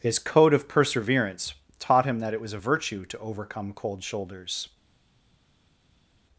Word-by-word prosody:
His 115 -2 +2
code 155 -1 +6
of 140 0 -1
perseverance 125 - +1 0.2
taught 130 0 +4
him 125 -5 -2
that 110 -1 -4
it 110 - -4
was 110 -2 -9
a - - -7
virtue 115 -3 -2
to 90 - -11
overcome 105 -1 -9
cold 100 -2 -7
shoulders. 95 -1 -7
110 Hz, 140 wpm, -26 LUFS, 100-130 Hz, 0.2 s, code